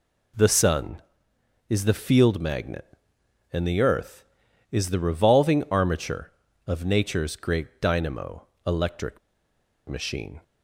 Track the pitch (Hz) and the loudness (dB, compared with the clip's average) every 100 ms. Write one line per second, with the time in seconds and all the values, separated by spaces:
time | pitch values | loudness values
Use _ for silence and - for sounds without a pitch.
0 | _ _ _ - 107 - 95 76 53 - | _ _ _ 2 4 4 2 2 -4 -14
1 | _ _ _ _ _ _ _ 104 101 104 | _ _ _ _ _ _ _ -2 0 -2
2 | - 127 120 95 80 67 64 50 - _ | 2 6 6 4 -4 -6 -8 -14 -14 _
3 | _ _ _ _ _ 85 87 87 127 78 | _ _ _ _ _ -4 -2 2 2 0
4 | - - _ _ _ _ _ 104 90 92 | -6 -20 _ _ _ _ _ -4 -2 -2
5 | 85 80 107 127 147 147 - 95 90 82 | -2 2 6 6 4 0 0 0 0 -2
6 | - - - _ _ _ - 85 90 101 | -4 -10 -10 _ _ _ -6 -4 0 0
7 | 101 90 78 - - 82 76 _ 95 85 | 0 -4 -4 -6 -2 -2 -4 _ 0 0
8 | 80 58 50 50 _ _ - 85 87 - | -2 -6 -10 -14 _ _ -4 -2 -2 -4
9 | - - _ _ _ _ _ _ - 67 | -10 -10 _ _ _ _ _ _ -12 -10
10 | - 69 50 78 _ _ | -8 -8 -10 -16 _ _